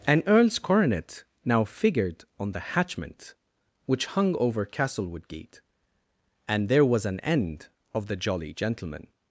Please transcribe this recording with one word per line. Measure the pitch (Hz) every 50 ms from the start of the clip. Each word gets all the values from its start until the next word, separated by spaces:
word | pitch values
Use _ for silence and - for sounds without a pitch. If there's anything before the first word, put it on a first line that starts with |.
| -
An | - 147 165 -
earl's | 196 208 226 240 226 - -
coronet | - - 185 214 202 139 104 85 - - - - - _ _ _ _
now | 127 117 113 107
figured | - - - - 220 170 123 98 90 82 - - _ _ -
on | 101 101
the | - -
hatchment | - - - 175 180 180 - - 76 - - _ - - - _ _ _ _ _ _ _ _ _ _
which | - 131 127 -
hung | - - 190 196 190 175
over | - 123 123 110 110 101
Castlewood | - - - 139 135 - - 98 87 82 85 -
gate | _ 80 80 85 _ - - _ _ _ _ _ _ _ _ _ _ _ _ _ _ _ _ _ -
and | 107 107 104
there | 101 127 147 147
was | 123 120 110 101
an | 101 95 95
end | - 151 170 147 101 82 76 73 - _ _ _ _ _ -
of | 113 104
the | 101 104
jolly | 92 - 107 95 87 78 76 78
gentleman. | - 107 110 113 - 98 82 73 76 - _ _ _ _ _